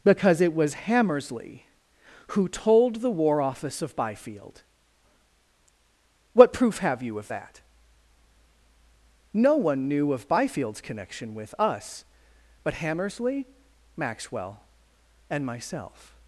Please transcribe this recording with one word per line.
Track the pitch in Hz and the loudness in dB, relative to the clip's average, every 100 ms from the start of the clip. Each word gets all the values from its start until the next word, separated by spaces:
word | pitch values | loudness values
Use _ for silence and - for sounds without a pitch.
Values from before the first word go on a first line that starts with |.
"Because | 202 190 196 165 | 4 4 4 4
it | 175 | 2
was | 156 151 | 2 -2
Hammersley | 139 - 240 208 143 - 120 90 - _ _ _ _ - - - | -2 0 2 2 -2 -6 -12 -14 -20 _ _ _ _ -20 -20 -4
who | 208 180 | -2 -2
told | - 220 226 247 220 | -2 4 6 6 0
the | 247 | -4
War | 175 156 147 | 0 2 2
Office | 135 123 143 - | 0 -4 -10 -8
of | 156 | -8
Byfield" | - 113 104 - 104 - - _ _ _ _ _ _ _ _ _ _ _ _ _ _ _ _ _ | -4 -6 -6 -14 -16 -20 -20 _ _ _ _ _ _ _ _ _ _ _ _ _ _ _ _ _
"What | 226 247 | 8 8
proof | - 247 - | 8 0 0
have | 180 127 | -4 -4
you | 123 104 | -6 -8
of | 104 | -8
that?" | 107 - - _ _ _ _ _ _ _ _ _ _ _ _ _ _ _ _ _ | -12 -12 -20 _ _ _ _ _ _ _ _ _ _ _ _ _ _ _ _ _
"No | 208 262 302 | 2 4 4
one | 170 135 135 | 2 0 0
knew | 143 147 | 0 0
of | 131 - | -2 0
Byfield's | 175 269 - 120 107 | 0 0 -2 -6 -6
connection | - 110 95 - 117 | -12 -12 -12 -12 -12
with | 110 107 - | -12 -12 -2
us | 214 107 - - - _ _ _ _ _ | -2 -2 -10 -18 -20 _ _ _ _ _
but | 156 | -6
Hammersley, | - 160 165 202 - 240 277 262 _ _ _ _ - | -4 -6 -4 -6 -4 -4 -4 -8 _ _ _ _ -8
Maxwell | 135 110 - 120 95 107 _ _ _ _ _ _ _ | -6 -6 -10 -8 -8 -12 _ _ _ _ _ _ _
and | 147 | -6
myself." | 135 117 - 160 95 - - _ | -4 -8 -10 -10 -12 -18 -20 _